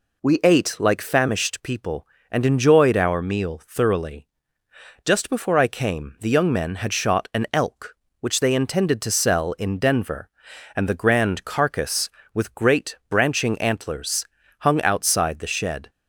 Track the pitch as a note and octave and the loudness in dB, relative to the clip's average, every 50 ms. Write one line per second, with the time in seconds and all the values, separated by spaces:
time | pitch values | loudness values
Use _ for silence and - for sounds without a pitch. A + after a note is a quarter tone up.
0 | _ _ _ _ - C#3 D#3 - - F3+ F3+ C#3 - - - - G#2+ G#2+ G#2+ - | _ _ _ _ 0 0 0 4 6 6 6 6 2 0 -6 0 2 2 2 0
1 | - - - C3 C3 B2 A2 - - - - - - - B2 A2+ - F2+ D#2 C#2+ | -4 -2 0 0 2 2 0 -2 -4 -6 -8 -10 -8 -8 -8 -8 -6 -8 -8 -8
2 | _ _ _ _ _ _ - B2 A#2+ C3+ C#3 B2+ A#2+ D3 D3+ D#3+ D3 C3 A2 G2+ | _ _ _ _ _ _ -2 0 2 2 2 4 6 8 8 8 8 6 4 2
3 | F2+ F2+ F2 E2+ F2 F#2 G2+ G2+ G2 E2+ D#2+ D#2 _ _ - - B2 A2+ G2 E2+ | 2 2 0 -2 -2 -2 -4 -4 -4 -6 -8 -10 _ _ -2 0 0 2 2 0
4 | E2 D#2 D2 D2 _ _ _ _ _ _ _ _ _ _ _ - - - - _ | -4 -8 -12 -14 _ _ _ _ _ _ _ _ _ _ _ -20 -20 -20 -20 _
5 | _ - F#3+ - - - C4 A#3 - - F3 D3+ C3+ A#2 - - C3+ G#2+ F2 D#2 | _ 0 0 0 0 -6 -6 -6 -2 0 2 2 2 2 0 -4 -4 -4 -2 -4
6 | D2 C#2 C#2 _ A2 A2+ B2 D3 F3+ F3 C3 F#2+ D#2+ E2 F#2+ F#2 A2 A2 - - | -8 -12 -14 _ -4 0 0 2 2 2 0 0 -2 -4 -6 -6 -6 -4 -4 -2
7 | - A2 F#2 F#2+ - - - A2 A2+ - - D#3 B2 - _ _ - - _ _ | 0 0 0 0 0 -2 -4 -4 -4 -2 -2 -2 -2 -2 _ _ -20 -20 _ _
8 | _ _ _ _ - A#2+ - - C3 C3 C3 C3 C3+ - - F#3 F#3+ E3 C#3+ A2 | _ _ _ _ -6 -4 -2 0 0 2 2 0 0 0 0 -2 0 0 -2 -2
9 | - A2+ - - - A#2 F2+ E2 D#2+ E2+ - - G#2+ G2 G2 F#2 C3+ C3+ C#3 B2+ | -2 -4 -2 0 2 2 2 2 0 -2 -4 -4 -4 -4 -2 0 0 2 2 0
10 | G2+ - D#2 - - _ _ _ _ - - - - - - - G2 F#2+ G2 F2 | -2 -4 -8 -10 -10 _ _ _ _ -20 -20 -20 -20 -10 -4 -4 -2 -2 -2 0
11 | - A2+ A#2 A#2+ A2+ G2+ F#2 E2+ _ - - - D3 C#3+ - - D2+ - - - | 2 2 4 4 2 0 -2 -4 _ -8 -2 -2 -2 0 0 -4 -6 -4 -4 -6
12 | - - _ - _ _ _ A2 A2 - _ - A2+ A#2+ C#3+ D3+ - - - _ | -6 -6 _ -20 _ _ _ -4 -4 -4 _ 0 2 2 2 2 0 -10 -16 _
13 | _ _ - G#2 A#2+ D3 C#3 - - A#2+ A2 - - A2+ A2+ G#2 - - D#2 C#2 | _ _ 2 2 2 2 0 -2 -2 -2 -2 0 -2 -2 -2 -4 -6 -8 -8 -8
14 | - - - - - _ _ _ _ _ _ _ - C#3+ D3+ D3+ - G2+ G2+ - | -6 -6 -6 -6 -6 _ _ _ _ _ _ _ 0 0 0 2 2 0 0 0
15 | - - - G2+ E2+ E2 D2+ D2+ D#2+ - - - G#2+ F2+ D2+ C#2 C#2 _ _ _ | 0 -2 0 0 0 -2 -2 -6 -8 -8 -6 -6 -4 -6 -6 -8 -12 _ _ _
16 | _ | _